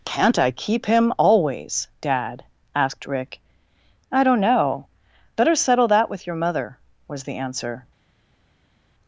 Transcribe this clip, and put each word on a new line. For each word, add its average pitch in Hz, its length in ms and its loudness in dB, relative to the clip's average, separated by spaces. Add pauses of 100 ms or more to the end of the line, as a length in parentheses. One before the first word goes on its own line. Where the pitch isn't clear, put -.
"Can't 190 360 2
I 131 100 4
keep 214 380 -4
him 233 320 2
always, 151 680 0 (140)
Dad?" 123 420 -4 (320)
asked 135 300 -2
Rick. 131 340 -6 (720)
"I 269 120 2
don't 254 180 4
know. 160 460 0 (480)
Better 277 180 4
settle 247 360 2
that 214 200 4
with - 160 -12
your 175 100 -6
mother," 160 440 -4 (280)
was 139 160 -10
the 123 140 -8
answer. 127 480 -8 (1200)